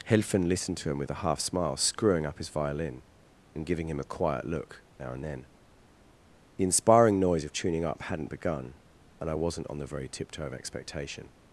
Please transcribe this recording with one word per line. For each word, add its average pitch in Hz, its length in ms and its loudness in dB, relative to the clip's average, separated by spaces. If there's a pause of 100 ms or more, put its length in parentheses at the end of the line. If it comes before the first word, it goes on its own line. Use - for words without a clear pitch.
Helfen 104 400 4
listened 90 300 0
to - 120 -4
him 71 80 0
with 71 140 -4
a 71 40 -2
half 76 240 0
smile, 82 380 0
screwing 87 480 2
up 73 120 -6
his 80 120 -8
violin 73 540 -2 (520)
and 78 100 -4
giving 80 240 -2
him 73 100 -2
a 69 40 -4
quiet 76 420 -2
look - 380 -4 (160)
now 65 120 -8
and 67 140 -8
then. 67 240 -8 (1080)
The 98 80 2
inspiring 107 560 6
noise 85 240 4
of 73 80 -10
tuning 82 320 0
up - 180 -4
hadn't 78 280 -6
begun, 69 440 -4 (460)
and 80 100 -4
I 78 40 -2
wasn't 82 360 -2
on 73 80 -8
the 71 80 -6
very 67 220 -8
tiptoe - 380 -8
of 65 60 -8
expectation. - 760 -10 (220)